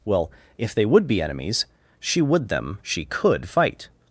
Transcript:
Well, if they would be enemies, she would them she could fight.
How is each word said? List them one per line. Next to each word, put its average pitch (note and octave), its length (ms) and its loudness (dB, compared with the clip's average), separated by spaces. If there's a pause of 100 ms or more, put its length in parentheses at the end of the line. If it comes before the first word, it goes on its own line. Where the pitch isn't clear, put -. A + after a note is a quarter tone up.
Well, F#2 280 0 (260)
if A2+ 160 -4
they G#2+ 120 4
would E3 220 6
be G#2+ 140 2
enemies, D2+ 440 -4 (340)
she - 220 -2
would C#3+ 280 2
them C#2+ 320 -4
she - 240 -6
could F2+ 440 -2
fight. - 420 0 (220)